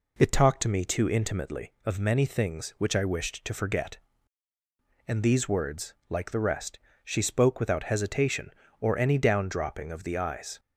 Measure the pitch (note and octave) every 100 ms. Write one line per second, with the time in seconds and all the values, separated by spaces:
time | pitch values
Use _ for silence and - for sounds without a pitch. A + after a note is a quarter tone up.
0 | _ - D3 - C3+ - A#2 G2 F2+ -
1 | G#2+ A2+ G#2+ F#2+ C#2 C2+ - _ - G2
2 | G2+ B2 C#3 - G2 D#2+ - _ G#2+ G2+
3 | F#2+ F2 - - - G#2+ G2 F#2 - -
4 | _ _ _ _ _ _ _ _ _ _
5 | - A2 A#2 B2 B2 G2 C#2+ D#2 - _
6 | _ F2 - A2+ G#2+ D#2+ - - _ _
7 | - - G#2 - B2+ - A2 F2 - G#2+
8 | G2+ - C#3 - - _ _ _ A2 G#2
9 | B2+ C#3+ B2+ G2+ F#2+ F2 D2+ - D2+ D#2+
10 | E2+ F2 F2 C#2 - - _